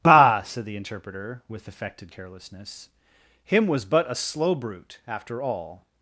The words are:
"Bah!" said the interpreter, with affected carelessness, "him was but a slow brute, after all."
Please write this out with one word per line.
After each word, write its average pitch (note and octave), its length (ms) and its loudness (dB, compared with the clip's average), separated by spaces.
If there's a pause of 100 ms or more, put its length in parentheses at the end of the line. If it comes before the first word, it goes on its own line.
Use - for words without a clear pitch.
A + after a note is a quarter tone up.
"Bah!" C#3 380 8
said A2 240 -10
the G#2 120 -10
interpreter, G2+ 680 -12
with A2 200 -14
affected G2 440 -14
carelessness, F#2 840 -18 (540)
"him G#3+ 220 2
was C#3 180 0
but D#3 240 2
a B2 60 -6
slow D#3+ 400 -2
brute, G#2+ 540 -10
after A#2 340 -10
all." F2+ 460 -8 (140)